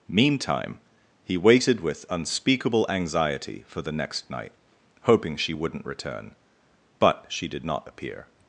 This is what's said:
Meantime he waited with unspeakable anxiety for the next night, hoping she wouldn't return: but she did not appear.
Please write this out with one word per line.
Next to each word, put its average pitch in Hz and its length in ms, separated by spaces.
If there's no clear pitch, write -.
Meantime 113 720
he 92 140
waited 117 420
with 80 300
unspeakable 113 800
anxiety 80 760
for - 140
the 76 100
next 76 400
night, 60 220
hoping 90 340
she - 160
wouldn't 78 340
return: 57 500
but - 300
she - 180
did 69 200
not 76 240
appear. - 400